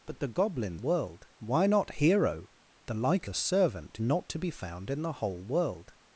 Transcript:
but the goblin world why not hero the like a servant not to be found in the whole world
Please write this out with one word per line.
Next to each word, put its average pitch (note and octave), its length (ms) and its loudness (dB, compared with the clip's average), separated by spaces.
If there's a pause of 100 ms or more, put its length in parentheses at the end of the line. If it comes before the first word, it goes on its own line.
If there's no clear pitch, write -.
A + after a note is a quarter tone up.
but - 140 -10
the C#3+ 80 -2
goblin A#2+ 520 -2
world A#2+ 480 -2 (120)
why C3+ 280 2
not G3+ 280 2
hero C#3 560 4 (360)
the A2+ 80 -4
like B2+ 340 0
a F#2+ 60 -6
servant A2 680 0
not B2+ 300 0
to D#3+ 100 -6
be E3+ 120 -2
found F2+ 400 -8
in C#3+ 120 -2
the E3 100 -4
whole F#2+ 320 -4
world A#2 480 -2 (220)